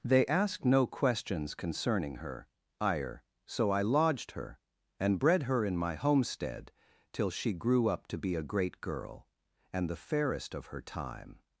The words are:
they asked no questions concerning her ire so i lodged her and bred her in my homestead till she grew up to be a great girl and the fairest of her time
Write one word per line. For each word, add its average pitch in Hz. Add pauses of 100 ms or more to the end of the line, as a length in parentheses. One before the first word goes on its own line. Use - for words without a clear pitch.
they 131
asked 180
no 131
questions 101
concerning 85
her 64 (320)
ire 71 (220)
so 110
i 98
lodged 143
her - (400)
and 98
bred 160
her 123
in 92
my 85
homestead 117 (400)
till 101
she 104
grew 113
up 92
to 98
be 87
a 80
great 92
girl 60 (440)
and 90
the 82
fairest 143
of 71
her 69
time 55 (200)